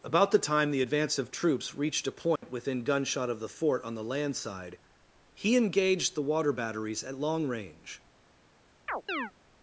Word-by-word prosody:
About 200 +5 +4
the - - +7
time 150 0 +3
the 135 -2 +1
advance 150 +3 +2
of 125 -3 -2
troops 150 -2 0
reached 145 +1 0
a - - 0
point 165 -2 -1
within 125 0 -4
gunshot 135 -2 +1
of 115 -2 -4
the 110 - -6
fort 150 -6 0
on 115 -1 -7
the 110 - -7
land 140 +3 -2
side, 95 -5 -8 0.6
he 225 +5 +3
engaged 190 -5 +3
the 150 - 0
water 150 0 +1
batteries 110 -2 -4
at 135 +1 -9
long 155 0 0
range. 110 -6 -9
140 Hz, 170 wpm, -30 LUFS, 120-155 Hz, 0.6 s, the